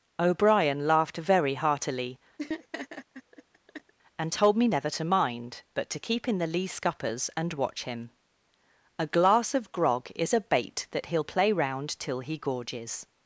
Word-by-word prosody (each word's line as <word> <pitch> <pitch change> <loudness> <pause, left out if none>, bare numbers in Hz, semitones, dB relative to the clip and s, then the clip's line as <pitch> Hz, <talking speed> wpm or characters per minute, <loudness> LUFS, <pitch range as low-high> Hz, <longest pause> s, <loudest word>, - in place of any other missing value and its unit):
O'Brien 175 -5 +4
laughed 160 +1 +3
very 165 -4 +3
heartily, 135 -3 -2 2.0
and 160 0 -3
told 210 +1 +5
me 240 0 +5
never 150 -8 0
to 160 - -3
mind, 120 -10 0
but - - -3
to 150 - -5
keep 230 - -3
in 220 -5 +1
the 165 -2 -1
lee 175 +3 -2
scuppers 140 -10 -3
and 165 +1 -3
watch 135 -4 -3
him. 120 -2 -8 0.9
"A 165 - -1
glass 195 - +4
of 240 -8 -1
grog 125 -8 0
is 165 +6 +1
a 235 - +5
bait - - -1
that - - -4
he'll 165 -2 0
play 185 +7 +2
round 140 -5 -2
till 130 -4 -4
he 155 +5 -6
gorges. 120 -5 -6
160 Hz, 155 wpm, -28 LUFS, 135-190 Hz, 2.0 s, told